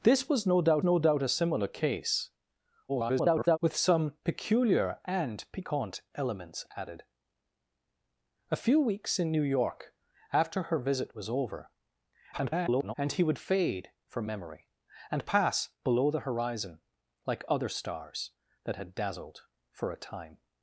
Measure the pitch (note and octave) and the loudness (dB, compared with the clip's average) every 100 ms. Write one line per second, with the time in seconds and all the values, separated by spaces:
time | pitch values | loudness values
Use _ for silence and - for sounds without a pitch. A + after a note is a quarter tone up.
0 | A3 C4 - C4+ F#3 F3+ D#3+ D3+ F3 F3 | 6 6 4 0 4 4 6 4 4 4
1 | D#3 D3+ E3+ - E3+ C#3 G2+ - D3 F#2 | 4 2 0 0 0 0 -2 0 -2 -2
2 | - G#2 - _ _ _ _ _ - C3+ | -2 -4 -4 _ _ _ _ _ -4 -2
3 | A#2 B2+ E3 E3 C3+ D#3+ E3 - - E3 | 0 2 2 4 2 2 2 2 2 4
4 | D#3 - - - - A3+ A#3+ D3 F#2+ - | 2 -2 -6 -6 0 2 4 2 2 -2
5 | - F#3 C#3 G#2+ - - - D3 G#2 - | -4 -2 -2 -6 -8 -10 -4 -2 -2 -8
6 | _ - C3 G2 E2+ - - - F#2 E2+ | _ -4 -4 -4 -8 -12 -12 -10 -10 -10
7 | - _ _ _ _ _ _ _ _ _ | -16 _ _ _ _ _ _ _ _ _
8 | _ _ _ _ _ - - D4+ C4 G3+ | _ _ _ _ _ -2 4 4 4 -2
9 | - - E3 D#3+ C#3+ C3+ A2 - - _ | -4 -2 2 2 2 2 0 -2 -20 _
10 | _ _ _ D3 E3 G3 E3+ D#3 B2 C3 | _ _ _ 0 0 -2 -2 -2 0 0
11 | B2+ A2 G2+ B2+ A#2+ E2 - _ _ _ | -2 -6 -4 -2 -2 -6 -12 _ _ _
12 | _ _ - - C#3 F3 F3 B2 G2+ A#2 | _ _ -14 -6 -2 -2 0 -2 -2 -2
13 | C#3+ - D#3+ D3+ - G3 E3 F#2 - _ | -2 2 0 0 -2 0 0 -2 -10 _
14 | _ B2 G#2+ G#2+ E2+ D#2 _ _ _ - | _ -6 -4 -6 -8 -12 _ _ _ -20
15 | - D3+ - G3+ D#3+ - - _ C3 A#2+ | -6 -6 0 0 2 -2 -6 _ 0 2
16 | D3 C#3+ C3 A#2 A#2+ A#2 G2 D#2+ _ _ | 2 0 -4 -2 -2 -4 -8 -12 _ _
17 | _ _ - A#2+ - C#3 B2 - - E2 | _ _ -4 -4 0 0 0 -4 -6 -6
18 | D2 - - _ _ _ - F#2+ F2+ F#2 | -8 -12 -12 _ _ _ -8 -6 -8 -4
19 | G2+ F2+ D2+ - _ _ _ - G#2 E2+ | -4 -4 -12 -16 _ _ _ -6 -6 -6
20 | - G2 E2 D#2+ _ _ | -10 -12 -12 -18 _ _